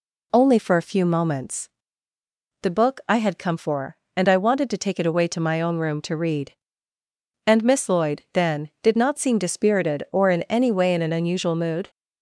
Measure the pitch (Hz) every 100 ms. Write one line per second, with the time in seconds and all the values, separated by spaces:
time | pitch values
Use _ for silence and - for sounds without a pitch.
0 | _ _ _ 240 269 226 - 175 - 190
1 | 175 165 165 139 127 - - _ _ _
2 | _ _ _ _ _ _ 190 175 247 262
3 | - 226 220 170 185 165 - 143 139 -
4 | _ - 190 185 208 269 269 190 202 185
5 | 170 170 170 175 160 160 170 170 160 151
6 | - 160 165 151 139 _ _ _ _ _
7 | _ _ _ _ - 220 226 269 - 180
8 | 156 147 _ 185 175 147 156 _ - 214
9 | 254 294 262 220 180 - 208 202 165 147
10 | - 190 196 170 - 233 254 190 180 175
11 | 160 165 170 180 175 165 165 160 202 _
12 | _ _